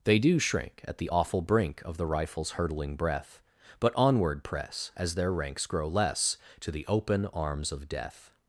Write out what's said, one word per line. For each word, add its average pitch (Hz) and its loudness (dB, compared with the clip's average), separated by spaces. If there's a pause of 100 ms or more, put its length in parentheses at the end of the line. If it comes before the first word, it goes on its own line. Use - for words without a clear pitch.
They 107 6
do 156 6
shrink - -2
at - -6
the - -4
awful 87 2
brink 90 2
Of 82 -8
the 85 0
rifle's 78 -2
hurtling 76 -2
breath, 76 -4 (380)
But 117 2
onward 107 4
press, - -8
as 85 -4
their 90 0
ranks 71 -4
grow 78 -2
less, 90 0 (240)
To - -6
the 78 -6
open 101 2
arms 73 -4
of 73 -10
death! - -8 (160)